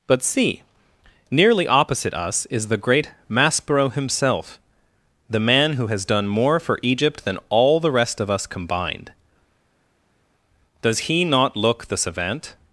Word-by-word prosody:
"But 130 -1 +2
see; 130 - 0 0.7
nearly 180 - +4
opposite - - +1
us - - -2
is 110 -1 -5
the 110 - 0
great 125 +8 +1 0.2
Maspero 140 +1 +2
himself 135 -3 -2 0.7
the 110 - -1
man 135 +7 +4
who 125 -5 -3
has 100 -3 -4
done 105 -2 0
more 125 +11 +1
for 165 - -3
Egypt 130 +4 0
than 95 -2 -4
all 130 +9 +4
the 165 -1 0
rest 120 -3 0
of 105 -2 -3
us 100 0 -2
combined. 90 -2 -6 1.7
Does 115 -1 0
he 165 +8 +1
not 135 -7 +2
look 115 +3 0
the - - -5
savant? - - -4
125 Hz, 145 wpm, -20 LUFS, 110-145 Hz, 1.7 s, nearly